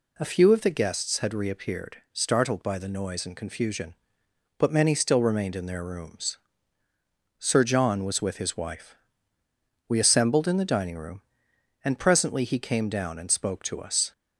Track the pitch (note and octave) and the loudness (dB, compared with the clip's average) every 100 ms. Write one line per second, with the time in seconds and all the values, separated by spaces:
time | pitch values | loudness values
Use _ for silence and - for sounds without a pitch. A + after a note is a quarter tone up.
0 | _ _ D3+ - F#3 A3 G#3 D3 G2+ F2+ | _ _ -4 6 6 6 2 0 -2 -2
1 | - - G#2+ G#2+ G2+ G2 - F2+ F2 - | -4 -2 -2 -2 -4 -4 -6 -6 -8 -16
2 | _ - - A#2 B2+ G2 G#2 F#2+ F#2+ G2 | _ -6 0 2 2 0 -4 -6 -6 -6
3 | G2 F2+ F2+ F2 G2 - A2+ G#2 E2+ - | -6 -6 -8 -10 -10 -4 -4 -4 -10 -12
4 | _ _ _ _ _ _ D3 D#3 D#3 D3 | _ _ _ _ _ _ 0 4 2 2
5 | - C3 A#2 G#2+ G2 F#2 F2+ F2+ F2+ F2 | 2 4 4 0 -2 -6 -6 -6 -8 -8
6 | E2 - - - _ _ _ _ _ _ | -12 -10 -10 -10 _ _ _ _ _ _
7 | _ _ _ _ - C#3 A#2+ C3 B2+ G2+ | _ _ _ _ 2 4 4 2 2 0
8 | F#2+ - G2 - F#2+ - E2 E2 - - | -2 -2 -4 -4 -6 -4 -8 -8 -16 -20
9 | _ _ _ _ _ _ _ _ _ A#2 | _ _ _ _ _ _ _ _ _ 2
10 | A2 - A#2 D3 E3 F#3 F#3 A2 F2+ E2+ | 4 6 4 4 2 0 0 0 -2 -8
11 | D#2+ G2 _ _ _ _ _ _ C#3 B2+ | -10 -12 _ _ _ _ _ _ -4 2
12 | F#3 F3 D#3+ C#3+ B2 B2+ - A#2 G#2+ G#2 | 4 4 2 -2 -2 -4 -2 -2 0 -2
13 | F2 E2 F2 - G2+ F#2 - D#2 - - | -6 -8 -2 -2 0 -4 -6 -8 -4 -2
14 | - _ _ | -2 _ _